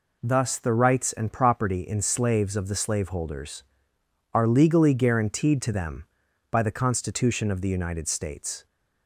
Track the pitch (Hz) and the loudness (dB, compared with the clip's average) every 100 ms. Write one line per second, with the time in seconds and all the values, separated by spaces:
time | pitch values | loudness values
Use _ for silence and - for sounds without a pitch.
0 | _ _ 120 131 127 - 123 113 123 131 | _ _ 0 0 0 -2 0 4 4 4
1 | - - 110 - 123 120 104 92 - 107 | -2 -4 -6 2 2 2 0 -2 -2 -4
2 | - - 120 110 98 104 95 101 - 104 | -2 0 2 2 0 -2 -4 -4 -2 -2
3 | 95 92 80 71 73 - _ _ _ _ | -2 -6 -6 -8 -12 -16 _ _ _ _
4 | _ _ _ 117 113 120 160 165 156 127 | _ _ _ 0 4 6 6 6 4 4
5 | 123 117 107 - 151 143 - 104 82 69 | 2 2 0 0 0 0 0 -4 -4 -8
6 | - _ _ _ _ 113 110 - 127 117 | -16 _ _ _ _ 0 0 -2 -2 -2
7 | - - 123 - 107 95 98 92 85 82 | -4 -2 0 0 -2 -2 -2 -2 -2 -6
8 | 78 - 80 69 - - _ _ _ _ | -6 -6 -8 -10 -12 -12 _ _ _ _